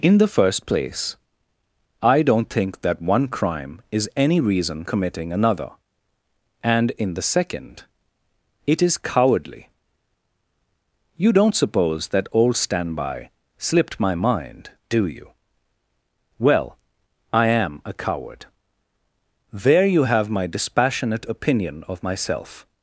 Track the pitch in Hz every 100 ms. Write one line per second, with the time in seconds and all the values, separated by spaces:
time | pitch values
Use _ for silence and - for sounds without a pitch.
0 | 170 202 208 - 95 - - 90 65 -
1 | - - _ _ _ _ _ _ _ _
2 | 117 143 147 113 113 117 95 - 87 85
3 | 85 107 135 - 95 78 67 82 _ 107
4 | 104 - 139 170 113 95 85 78 82 107
5 | 90 85 82 90 113 90 67 - _ _
6 | _ _ _ _ _ _ 117 117 117 -
7 | 101 85 - 180 175 71 62 62 - _
8 | _ _ _ _ _ _ - 156 175 -
9 | - 127 131 98 73 58 - _ _ _
10 | _ _ _ _ _ _ _ _ _ _
11 | _ - 202 196 214 - 120 104 82 80
12 | - 98 95 113 120 117 - 90 85 80
13 | 69 64 60 _ _ _ - 170 - -
14 | 98 85 110 101 64 55 - _ _ 117
15 | 92 60 - _ _ _ _ _ _ _
16 | _ _ _ _ 123 117 60 - _ _
17 | _ _ _ 113 113 117 87 73 - -
18 | - 78 58 57 - _ _ _ _ _
19 | _ _ _ _ _ 104 120 165 196 175
20 | 127 117 107 104 92 98 - - 127 -
21 | 117 110 - 113 - 120 85 76 - 92
22 | 92 95 - 71 - - _ _